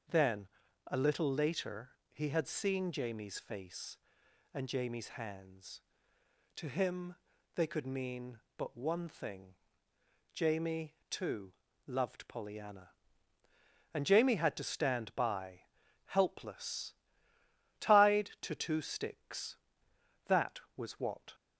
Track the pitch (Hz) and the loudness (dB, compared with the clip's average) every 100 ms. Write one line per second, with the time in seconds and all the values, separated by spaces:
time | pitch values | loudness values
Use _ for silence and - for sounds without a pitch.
0 | _ 165 135 104 98 _ _ _ - 131 | _ 2 4 2 -8 _ _ _ -4 2
1 | 139 147 151 135 151 170 117 104 127 _ | 2 2 0 2 0 0 -6 -8 -12 _
2 | _ - 147 160 156 - 202 190 185 143 | _ -4 0 0 -2 -2 0 0 -2 -2
3 | 120 110 104 - - 104 92 - - - | -4 -4 -6 -10 -8 -8 -8 -12 -12 -14
4 | _ _ _ _ _ 147 131 131 123 120 | _ _ _ _ _ -6 -2 -2 -2 -4
5 | 107 - 113 98 95 95 - - _ _ | -8 -8 -8 -8 -14 -18 -18 -18 _ _
6 | _ _ _ _ _ - 151 120 185 180 | _ _ _ _ _ -10 -6 0 0 0
7 | 180 175 _ _ _ - 160 156 131 135 | -8 -14 _ _ _ -2 0 0 -2 -4
8 | 127 127 123 117 _ - 139 123 139 170 | -4 -6 -8 -12 _ -8 -6 -4 -2 -2
9 | 170 - 120 95 95 92 _ _ _ _ | -4 -6 -8 -8 -14 -20 _ _ _ _
10 | _ _ _ - 160 160 165 160 151 _ | _ _ _ 0 0 2 0 -4 -6 _
11 | _ - 170 113 95 _ _ _ - 131 | _ -4 -2 -2 -6 _ _ _ -4 0
12 | 123 - - 123 104 104 104 98 92 _ | 0 -4 -10 -8 -6 -8 -10 -12 -16 _
13 | _ _ _ _ _ _ _ _ _ 156 | _ _ _ _ _ _ _ _ _ -2
14 | 143 202 262 196 156 - 131 - 143 123 | 6 8 8 4 2 0 -8 0 2 2
15 | 110 - 120 98 95 90 _ _ _ _ | -2 0 0 0 -4 -12 _ _ _ _
16 | - 196 185 - 110 - - - - _ | 0 2 2 0 -10 -8 -8 -8 -10 _
17 | _ _ _ _ _ _ _ _ - 208 | _ _ _ _ _ _ _ _ 8 10
18 | 208 208 208 - - - - 160 - - | 10 6 0 -10 -8 -6 -2 -2 -2 -6
19 | 110 - _ - - - _ _ _ _ | -6 -6 _ -10 -10 -14 _ _ _ _
20 | _ _ - 185 - - - - 117 - | _ _ 4 4 4 -4 -14 -8 -8 -2
21 | 120 95 - - _ | -4 -4 -14 -20 _